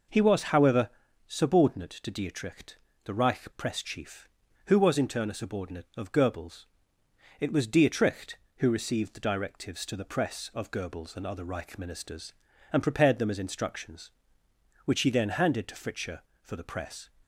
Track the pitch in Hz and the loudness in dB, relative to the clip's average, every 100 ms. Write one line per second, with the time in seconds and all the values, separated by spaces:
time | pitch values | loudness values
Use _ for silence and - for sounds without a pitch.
0 | _ 214 214 196 - 151 143 123 117 _ | _ 4 6 4 4 6 8 6 2 _
1 | _ _ _ - 147 185 143 - 87 - | _ _ _ -2 4 6 6 2 -12 -10
2 | - 101 95 - 92 - - - _ _ | -10 -6 -6 -6 -12 -12 -20 -20 _ _
3 | - 101 123 - - - 123 - - - | -8 0 0 0 -12 -8 -8 -8 -10 -12
4 | - - - _ _ _ - 196 190 143 | -14 -18 -20 _ _ _ 2 6 6 4
5 | 127 123 107 - 107 104 90 87 - - | 0 0 -4 -6 -8 -8 -8 -12 -12 -14
6 | 107 - 95 82 85 - - _ _ _ | -2 2 2 0 -14 -16 -20 _ _ _
7 | _ _ _ _ 147 151 110 165 139 - | _ _ _ _ -2 0 2 4 4 4
8 | 202 - - - _ _ 127 113 - 117 | 2 2 -18 -20 _ _ 2 2 -2 -2
9 | 104 - 110 98 98 _ - 85 - 95 | -4 -4 -2 -2 -4 _ -14 -10 -10 -8
10 | 95 - 113 - - - 104 104 87 85 | -6 -4 -4 -6 -10 -10 -8 -8 -6 -10
11 | 80 - 95 95 87 87 - - 87 85 | -12 -10 -8 -8 -8 -8 -10 -12 -10 -10
12 | - 82 - _ _ _ _ 147 147 139 | -12 -12 -14 _ _ _ _ 0 0 4
13 | 147 117 107 101 92 - 101 - - 80 | 4 4 -2 -2 -6 -6 -6 -6 -16 -18
14 | - _ _ _ _ _ _ _ - 131 | -20 _ _ _ _ _ _ _ -2 0
15 | 139 120 104 104 175 113 - - - - | 2 2 0 0 0 0 -6 -10 -12 -10
16 | - 82 _ _ - 85 - - 71 - | -12 -12 _ _ -14 -12 -8 -10 -10 -16
17 | - _ | -20 _